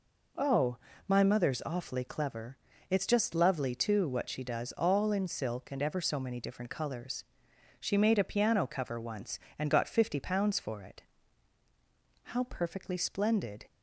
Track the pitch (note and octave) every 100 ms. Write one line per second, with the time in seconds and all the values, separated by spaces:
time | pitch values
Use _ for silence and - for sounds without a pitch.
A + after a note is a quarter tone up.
0 | _ _ _ - C#4+ G3+ B2+ B2 - -
1 | - G3 G3 G#3+ D#3+ B2+ - F3 - B2+
2 | B2 - C#3+ A2+ A2+ C3+ _ - _ F#3
3 | - A#3 - E3 F3 E3 C3+ B2 - G#3
4 | D#3+ B2 - - B2 A#2 B2 - F3 G3
5 | G#3+ G3+ F#3+ - B2+ B2 - C#3 D3 F3+
6 | - C#3+ C3 B2 B2 - B2+ - D3+ B2
7 | B2 - - _ _ _ - _ - G3+
8 | G#3+ A3 F#3+ G3 G#3+ A3 C#3 - B2 A#2
9 | A#2 G#2+ - - - - D3+ D3 - -
10 | A3 C#3+ - F#3 G#3 - - G#2+ F#2+ -
11 | _ _ _ _ _ _ _ _ _ _
12 | _ _ - A#3+ B3+ - E3+ F#3 - F3+
13 | - - G#3 A3 A#2+ G#2 - _